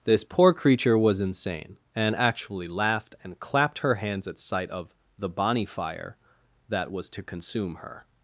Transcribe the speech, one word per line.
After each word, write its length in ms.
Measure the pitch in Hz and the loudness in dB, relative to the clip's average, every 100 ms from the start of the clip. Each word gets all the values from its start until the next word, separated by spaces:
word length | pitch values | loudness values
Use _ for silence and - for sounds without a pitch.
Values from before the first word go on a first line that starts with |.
This 200 | - 110 | 4 2
poor 280 | - - 185 | 2 6 6
creature 460 | 170 143 127 123 113 | 6 4 4 6 6
was 240 | 110 98 | 6 4
insane, 560 | 95 92 98 82 - - _ | -2 -4 -8 -8 -12 -20 _
and 200 | 113 110 | -2 0
actually 520 | 110 120 - - 98 87 | 2 0 0 -10 -8 -6
laughed 480 | 87 107 110 - - | 0 0 0 -4 -18
and 160 | 92 87 | -16 -14
clapped 400 | - 139 147 - | -2 2 2 0
her 160 | 139 | -2
hands 320 | 107 104 98 95 | 0 -2 -4 -8
at 120 | 82 | -12
sight 320 | - 95 92 | -6 -4 -4
of 200 | 92 82 _ _ - | -8 -12 _ _ -8
"the 100 | 98 | -6
bonnie 380 | 90 101 120 101 | -2 0 0 -2
fire" 500 | - 80 85 - - _ _ _ _ _ | -6 -8 -8 -12 -16 _ _ _ _ _
that 200 | 101 71 | -4 -4
was 200 | 92 85 | -8 -8
to 120 | - | -12
consume 540 | - 90 - 113 95 80 | -10 -12 -6 -4 -4 -6
her. 220 | - - _ _ | -14 -16 _ _